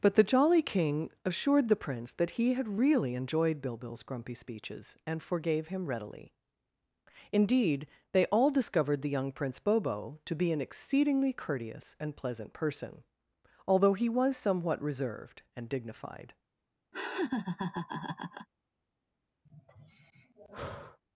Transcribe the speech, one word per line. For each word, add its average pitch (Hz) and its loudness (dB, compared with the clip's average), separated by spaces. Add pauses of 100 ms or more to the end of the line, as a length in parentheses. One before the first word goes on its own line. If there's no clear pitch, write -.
But 202 6
the 220 10
jolly 302 6
King 156 0 (140)
assured 277 2
the 214 6
Prince 123 -8
that 170 0
he 240 0
had 220 -2
really 226 2
enjoyed 156 0
Bilbil's 120 -8
grumpy 123 -8
speeches - -12
and 160 -4
forgave 160 -2
him 185 -6
readily. 113 -8 (1000)
Indeed, 202 4 (240)
they 185 6
all 247 4
discovered 151 2
the 147 -2
young 139 -2
Prince 135 -4
Bobo 139 0
to 165 -4
be 170 0
an 151 0
exceedingly 269 2
courteous 127 -6
and 151 -6
pleasant 113 -6
person, - -6 (640)
although 190 6
he 226 0
was 254 2
somewhat 175 0
reserved 135 -6 (160)
and 117 -8
dignified. - -10 (4000)